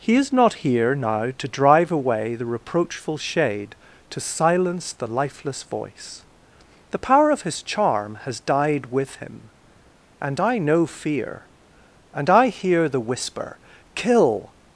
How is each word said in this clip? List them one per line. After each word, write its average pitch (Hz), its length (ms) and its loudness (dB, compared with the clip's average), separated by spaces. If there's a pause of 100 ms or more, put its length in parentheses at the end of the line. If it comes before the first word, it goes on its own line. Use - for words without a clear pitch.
He 226 140 2
is 269 180 2
not 247 320 2
here 123 300 2
now 113 420 -2
to - 100 -8
drive 147 440 4
away 120 420 0
the 117 140 -6
reproachful 156 720 -4
shade 107 560 -4 (340)
to - 100 -10
silence 175 720 0
the - 120 -8
lifeless 135 560 -6
voice! - 640 -12 (640)
The - 80 -6
power 294 320 4
of 294 140 0
his - 180 -6
charm 107 640 -2
has 123 140 -8
died 143 500 0
with 135 280 -4
him. - 340 -16 (680)
And 139 200 -6
I 226 180 0
know 165 300 2
fear; - 560 -6 (720)
and 147 160 0
I 240 160 6
hear 175 420 0
the 131 100 -2
whisper, - 600 -6 (340)
Kill! 170 600 2 (220)